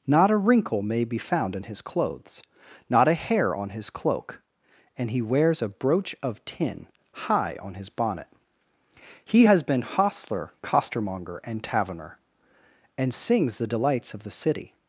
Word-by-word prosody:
Not 170 +9 +6
a 215 - +5
wrinkle 215 - +3
may 115 +3 -1
be 115 0 -3
found 95 -3 -2
in 95 - -7
his 105 -1 -8
clothes, - - -4 0.5
not - - +6
a 155 - +6
hair 200 +4 +1
on 100 0 -6
his 110 +2 -7
cloak, - - -4 0.6
and 120 -3 -4
he 125 - 0
wears 145 +8 +2
a 115 - -1
brooch 140 - 0
of 125 -6 -6
tin - - -5 0.2
high - - -1
on 95 -1 -12
his 100 0 -10
bonnet. - - -3 1.0
He 230 +2 +7
has 200 -7 +7
been 135 -4 0
hostler, 200 +8 -2
costermonger, 95 -6 -2
and 110 -2 -7
taverner, 90 -8 -3 0.8
and 130 -2 0
sings 220 - +2
the 115 - -3
delights 120 +2 -1
of 105 0 -13
the 105 - -10
city. - - -1
120 Hz, 160 wpm, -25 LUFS, 105-160 Hz, 1.0 s, He